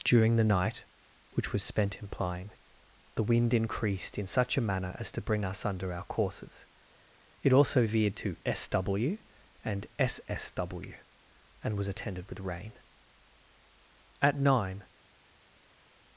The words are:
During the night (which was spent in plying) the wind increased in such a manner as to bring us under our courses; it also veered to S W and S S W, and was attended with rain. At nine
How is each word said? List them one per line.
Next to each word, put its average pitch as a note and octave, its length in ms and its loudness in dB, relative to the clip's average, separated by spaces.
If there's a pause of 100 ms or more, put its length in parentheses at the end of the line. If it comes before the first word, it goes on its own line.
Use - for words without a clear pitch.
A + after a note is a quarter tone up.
During A#2 320 6
the A2+ 80 4
night G2+ 420 2 (440)
(which - 240 -2
was G#2 80 0
spent - 400 0
in G#2 60 -10
plying) F#2 420 -4 (640)
the A2 100 -2
wind A#2 300 4
increased G#2+ 640 0
in G2+ 80 -4
such - 320 0
a A#2+ 100 0
manner F#2 300 -2
as - 140 -2
to - 100 -4
bring G#2+ 240 0
us F#2 180 -4
under F#2+ 300 -4
our F2 120 -8
courses; - 600 -4 (760)
it C3 100 6
also C3 320 6
veered G#2+ 300 2
to F2+ 300 -4
S - 240 0
W G2+ 500 0 (460)
and G2+ 240 -4 (100)
S B2+ 300 0
S - 240 -6
W, F2+ 420 -6 (680)
and G#2+ 120 -2
was G2+ 120 -2
attended F#2 400 -6
with F#2 100 -10
rain. F#2+ 400 -8 (1400)
At C#3+ 160 2
nine G#2+ 480 0 (1300)